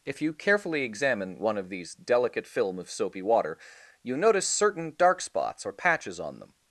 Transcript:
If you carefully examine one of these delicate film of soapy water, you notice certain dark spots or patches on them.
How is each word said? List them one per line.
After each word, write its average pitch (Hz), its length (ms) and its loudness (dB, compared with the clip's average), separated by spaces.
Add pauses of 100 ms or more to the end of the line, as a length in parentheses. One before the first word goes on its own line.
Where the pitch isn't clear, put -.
If - 180 -8
you 156 120 -2
carefully 190 480 0
examine 107 560 0
one 104 200 0
of 92 120 -6
these 90 240 -10
delicate 120 540 0
film 107 320 -2
of 87 100 -12
soapy 95 320 -4
water, 92 380 2 (420)
you 127 160 -6
notice 196 300 2
certain 165 500 0
dark 180 240 4
spots - 420 -4
or 98 100 -6
patches 127 460 -2
on 73 200 -8
them. 50 160 -20 (160)